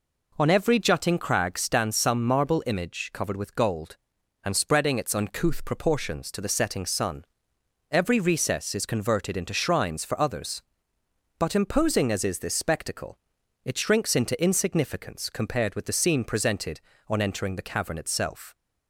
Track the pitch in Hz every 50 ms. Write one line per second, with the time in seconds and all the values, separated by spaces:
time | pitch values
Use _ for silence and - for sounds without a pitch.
0 | _ _ _ _ _ _ _ - 151 151 185 208 190 - 240 233 - - 185 156
1 | - 170 175 165 - - 127 98 87 90 - - - - - 120 110 110 107 -
2 | - 127 120 120 117 120 127 139 143 135 160 160 - 127 107 92 87 85 - -
3 | - - - - 104 98 98 98 101 - _ - 120 104 87 80 78 - - _
4 | _ _ _ _ _ _ _ _ - 101 98 - - _ 147 147 143 147 135 113
5 | - - - 107 104 98 - - - 170 - - - - 123 - - 165 156 -
6 | - - 80 67 67 - - - 95 101 - - 117 104 - 98 92 - - -
7 | 120 95 76 71 - _ _ _ _ _ _ _ _ _ _ _ _ _ 143 165
8 | 180 - 247 233 170 180 170 147 - - 90 78 - - - 101 - - 120 110
9 | 98 120 110 101 - - 90 92 85 - 101 - - - 175 156 110 87 78 78
10 | - - - - 147 143 - 71 - - - - _ _ _ _ _ _ _ _
11 | _ _ _ _ _ _ _ _ 165 160 - 202 202 - - - - 214 - 214
12 | 156 117 107 95 - 98 87 - - 85 - - - - 160 - - - - -
13 | - - - _ _ _ _ _ _ _ _ _ _ 123 127 - - - 214 226
14 | - - - - 117 - 127 - 165 185 185 - - 180 - 170 131 - - -
15 | - - - - - - - - 110 - - 127 113 104 - 104 - - - -
16 | - 180 160 131 107 - - 110 - 120 104 95 - 85 78 - _ _ _ _
17 | _ - 110 104 104 98 92 - 107 98 95 90 - - - 107 95 - 85 80
18 | 73 - - - 104 76 - - - - - _ _ _ _ _ _